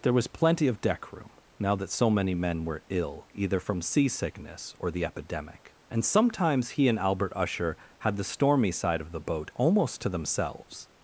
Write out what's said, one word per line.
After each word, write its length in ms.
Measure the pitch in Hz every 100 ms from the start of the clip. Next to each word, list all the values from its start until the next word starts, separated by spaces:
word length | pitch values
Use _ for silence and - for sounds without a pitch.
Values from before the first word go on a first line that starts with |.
There 100 | 127
was 120 | 123
plenty 400 | - - 160 165
of 160 | 143 107
deck 320 | 107 - -
room, 200 | - - - _ _
now 160 | 98
that 160 | 101 95
so 180 | - 117
many 240 | 104 95
men 320 | 90 90 82
were 200 | 80 78 -
ill 400 | 92 76 76 -
either 260 | - 95 92
from 220 | - 92
seasickness 920 | - 147 139 - 78 - 76 82 - -
or 120 | 90
the 140 | 85
epidemic, 720 | 80 - 82 82 76 - - _ _
and 120 | 117
sometimes 680 | - 202 240 - 175 139 120
he 180 | - 131
and 100 | 110
Albert 360 | 95 95 98 95
Usher 400 | 87 - 85 76 - -
had 180 | 110 101
the 80 |
stormy 480 | 95 - 139 143 104
side 300 | - 87 82
of 100 | 80
the 80 | 82
boat 300 | 78 80 76
almost 460 | - 135 208 143 -
to 80 | 104
themselves. 800 | 87 78 - 80 - - - - _